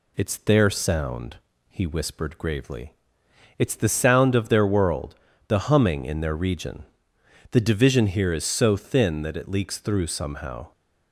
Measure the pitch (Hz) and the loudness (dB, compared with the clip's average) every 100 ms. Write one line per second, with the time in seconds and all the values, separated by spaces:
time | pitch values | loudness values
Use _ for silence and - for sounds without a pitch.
0 | _ - 101 - - 107 104 - - 80 | _ -8 -6 -4 4 6 4 2 -2 -2
1 | 67 60 60 - _ _ _ - 87 80 | -2 -8 -10 -14 _ _ _ -6 -4 -4
2 | 78 - 78 - 82 71 - 62 60 _ | -8 -8 -8 -6 -6 -6 -8 -12 -14 _
3 | _ _ _ _ _ - 123 - 110 - | _ _ _ _ _ -4 -4 -2 -2 2
4 | 127 127 131 123 113 110 101 101 95 69 | 4 4 4 2 2 2 4 2 2 -2
5 | - _ _ _ _ 101 - 147 104 71 | -8 _ _ _ _ -2 2 4 4 0
6 | 64 78 78 78 92 85 65 - - _ | -4 -4 -4 -2 -2 -4 -8 -12 -20 _
7 | _ _ _ _ _ 127 107 104 135 127 | _ _ _ _ _ 2 2 4 4 4
8 | 104 98 92 80 - - 117 98 - 135 | 2 0 -2 -2 -4 0 2 0 0 0
9 | 98 78 78 78 - 98 95 - - 104 | 0 -2 -6 -8 -6 -6 -4 -8 -4 -2
10 | 82 - 76 73 71 58 - _ _ _ | -2 -6 -8 -8 -10 -12 -14 _ _ _
11 | _ | _